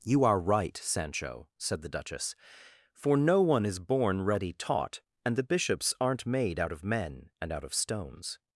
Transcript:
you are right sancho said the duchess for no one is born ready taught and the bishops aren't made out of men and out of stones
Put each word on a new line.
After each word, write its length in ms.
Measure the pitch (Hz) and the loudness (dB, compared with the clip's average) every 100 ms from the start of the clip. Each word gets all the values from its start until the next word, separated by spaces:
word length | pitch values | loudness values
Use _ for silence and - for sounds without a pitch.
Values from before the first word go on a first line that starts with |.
you 200 | 107 139 | 2 4
are 160 | 123 101 | 6 4
right 360 | 87 104 87 - | 4 2 2 -6
sancho 720 | - - 78 - 71 60 - _ | -4 -2 -2 -4 -8 -10 -16 _
said 240 | - 90 | -6 -6
the 80 | 76 | -6
duchess 460 | 73 - 65 - - - - - - _ | -8 -8 -8 -8 -8 -20 -20 -20 -20 _
for 220 | - 143 143 | -4 2 4
no 240 | 151 190 | 6 4
one 240 | 180 131 | 6 4
is 140 | 104 92 | 2 -2
born 420 | 90 131 110 95 | -2 2 2 2
ready 320 | 95 104 92 | 2 0 -2
taught 480 | - - 147 69 - _ _ | -6 -2 -2 -2 -8 _ _
and 120 | 120 | -2
the 80 | 117 | -2
bishops 500 | 127 180 - 92 - - | 0 0 0 0 -2 0
aren't 240 | 127 127 | 0 0
made 340 | 117 131 110 82 | -2 0 0 0
out 120 | 82 | -2
of 120 | 80 | -4
men 460 | 95 113 82 65 - _ | -2 -2 -2 -10 -18 _
and 120 | 82 | -6
out 120 | 78 | -6
of 100 | 73 | -4
stones 680 | - - 107 76 82 - - _ | -4 -2 -4 -6 -10 -12 -12 _